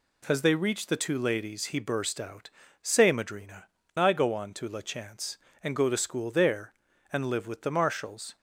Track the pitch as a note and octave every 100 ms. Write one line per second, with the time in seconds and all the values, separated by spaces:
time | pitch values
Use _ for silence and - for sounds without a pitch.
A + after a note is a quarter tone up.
0 | _ _ - C#3+ D#3+ D#3 G3+ G#3 - E3
1 | - C#3 B2 A2+ G#2+ G#2+ - C#3+ A2 A2+
2 | G2+ - G2 G2 - _ - _ - -
3 | G#3 B2+ A2 G#2 G2+ G2 - _ _ -
4 | F#3 D#3+ B2+ G#2+ G2+ G2+ A#2 G#2+ - B2
5 | G#2 A2 - - _ _ D3+ C#3 C3+ A#2+
6 | - B2+ A#2 C3+ F3 G#2 G#2 _ _ _
7 | _ C#3+ C3 A#2+ G#2+ A2+ C#3+ D#3+ D#3+ -
8 | G#2+ G#2+ - -